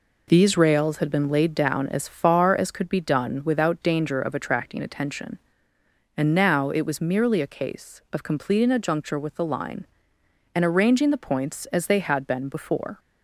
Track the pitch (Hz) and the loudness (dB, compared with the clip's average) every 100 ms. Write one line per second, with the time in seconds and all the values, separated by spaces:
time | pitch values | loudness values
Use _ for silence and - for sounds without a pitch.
0 | _ _ - 170 196 185 160 147 156 151 | _ _ 4 6 6 4 4 4 0 -2
1 | 147 147 143 147 160 151 143 135 139 143 | -2 0 0 2 0 2 0 0 -2 -4
2 | - - 170 170 180 - 185 - 180 190 | -8 0 4 6 4 2 -2 -6 -4 -4
3 | 160 135 123 135 147 151 160 170 170 165 | 0 0 0 -4 -2 0 0 0 0 0
4 | 156 135 131 139 - 123 - - - - | -2 -2 -4 -6 -4 -4 -4 -10 -10 -8
5 | 147 - - - _ _ _ _ _ _ | -8 -8 -12 -14 _ _ _ _ _ _
6 | _ - 151 170 196 147 139 156 156 147 | _ -2 2 4 4 2 0 -2 -4 -4
7 | 165 196 240 208 139 - 135 - - - | -2 0 0 0 -2 -6 -8 -8 -18 -20
8 | _ 151 - 151 - 208 240 254 196 156 | _ -10 -4 -6 0 2 2 0 0 -4
9 | - 147 147 - 170 127 85 - - _ | -4 -6 -6 -6 -4 -4 -6 -10 -14 _
10 | _ _ _ _ _ 175 170 175 220 254 | _ _ _ _ _ 0 2 4 4 4
11 | 294 294 - 131 139 - - 175 - 202 | 2 0 -2 -4 -4 -8 -4 -4 0 0
12 | 175 139 135 127 139 156 - 160 - 208 | 2 -2 -2 -4 -4 -10 -4 -4 -4 -14
13 | _ _ | _ _